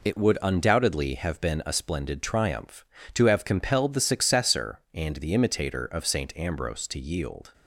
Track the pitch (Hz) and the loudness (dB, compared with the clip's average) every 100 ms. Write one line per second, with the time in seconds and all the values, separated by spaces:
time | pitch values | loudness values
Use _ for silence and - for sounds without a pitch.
0 | 104 101 107 101 95 92 82 117 120 78 | -2 2 4 4 2 2 4 4 4 0
1 | 69 65 85 78 87 78 - - - 76 | -2 -2 -4 -2 -2 -2 -4 -6 -4 -6
2 | 69 71 - 113 107 58 - - _ - | -4 -6 -2 0 0 -4 -10 -20 _ -20
3 | - - 117 104 - 98 - 135 139 139 | -10 4 6 6 2 -2 2 0 0 0
4 | - 127 - 127 - - 55 - _ 87 | 0 0 2 2 2 0 -2 -10 _ -6
5 | 78 69 76 107 120 - 69 64 60 80 | -4 -4 0 2 2 0 -4 -4 -6 -4
6 | - - 67 - 85 73 60 57 - 73 | -2 -4 -4 -6 -4 -4 -6 -6 -8 -8
7 | 67 87 71 50 - _ | -6 -4 -4 -8 -18 _